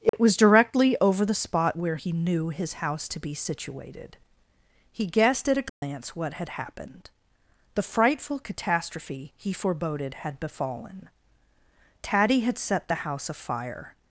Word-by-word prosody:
It 455 +2 +2
was 225 -5 +6
directly 230 +4 +7
over 195 +1 +4
the 220 +1 0
spot 165 -3 0
where 170 -1 -2
he 160 +3 -6
knew 165 -1 -1
his 165 +1 -5
house 150 -1 -4
to 165 - -6
be 150 -1 -7
situated. 145 - -9 0.7
He 220 - -3
guessed 225 - +3
at 275 0 +4
a - - 0
glance 140 - -10
what 160 -4 -5
had 175 - -8
happened. - - -11 0.6
The 205 - 0
frightful 275 +7 +1
catastrophe 165 - -4
he 200 - -5
foreboded 155 -7 -3
had 150 -4 -8
befallen. 155 +4 -8 0.9
Taddy 215 +5 +4
had 245 +1 -1
set 195 -3 -2
the 165 -1 -2
house 140 +1 -5
afire. 120 -5 -8
170 Hz, 150 wpm, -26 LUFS, 155-220 Hz, 0.9 s, directly